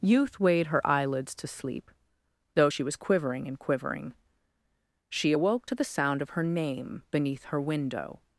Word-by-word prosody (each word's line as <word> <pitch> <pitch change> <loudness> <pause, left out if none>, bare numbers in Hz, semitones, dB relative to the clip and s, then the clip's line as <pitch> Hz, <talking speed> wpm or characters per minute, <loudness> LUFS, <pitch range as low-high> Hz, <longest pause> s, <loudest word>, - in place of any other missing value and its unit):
Youth 250 +7 +4
weighed 170 -4 +5
her 155 -2 +2
eyelids 135 -2 +1
to - - -9
sleep, - - -8 0.6
though 145 -1 +8
she 145 0 0
was 145 +2 -3
quivering, 140 -10 0
and 135 0 -8
quivering 140 -4 -3 0.9
she 150 - +2
awoke 195 +11 +2
to 260 - -3
the 290 - 0
sound 140 - 0
of 145 - -5
her 170 - -1
name 160 -6 -3
beneath 140 -3 -1
her 150 - -2
window. 140 -4 -4
150 Hz, 165 wpm, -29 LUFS, 140-170 Hz, 0.9 s, though